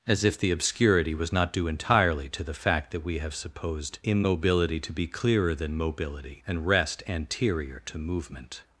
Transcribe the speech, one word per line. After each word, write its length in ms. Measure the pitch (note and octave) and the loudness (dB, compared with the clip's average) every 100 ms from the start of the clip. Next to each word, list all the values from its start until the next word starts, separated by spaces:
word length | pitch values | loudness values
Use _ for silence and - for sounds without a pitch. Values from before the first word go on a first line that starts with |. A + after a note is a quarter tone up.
| - | 2
As 160 | G2+ | 4
if 140 | G2+ - | 4 2
the 140 | G2 | 0
obscurity 600 | E2+ - - A#2 F#2 D#2+ | 2 0 4 4 6 2
was 180 | D#2+ E2 | -2 0
not 220 | F#2 F2 | 2 0
due 140 | F#2+ E2+ | 0 -2
entirely 600 | D2+ - A#2 F2+ D2+ C#2 | -4 4 6 6 2 -6
to 140 | - | -8
the 100 | - | -8
fact 360 | D#2 G2+ D#2 - | -2 2 2 -2
that 140 | F2 | -8
we 140 | E2+ D#2+ | -4 -4
have 160 | D#2 | -6
supposed 640 | - F2 - F2 D#2 C#2+ - | -8 -10 -6 -6 -6 -8 -6
immobility 760 | A2 G#2 G2 F2+ F#2 F2+ E2+ D#2+ | 0 2 2 2 4 4 2 -2
to 120 | - | -4
be 140 | D#2+ | -4
clearer 480 | E2+ - A#2+ A2+ F2 | -6 -2 2 2 2
than 240 | D2+ D2+ D#2 | -2 -4 -2
mobility 680 | D#2+ D#2 D#2 C#2+ C2+ - - | -2 -2 -6 -8 -12 -12 -6
and 180 | E2+ | -4
rest 380 | E2 F#2+ D#2 - - | 2 2 2 -6 -6
anterior 720 | E2+ D2+ - A#2+ E2 C#2 C2 | -4 -4 -2 0 0 -4 -10
to 120 | - D#2+ | -10 -8
movement! 680 | D#2+ F2+ - C2+ B1+ - _ _ | -4 -4 -6 -14 -14 -18 _ _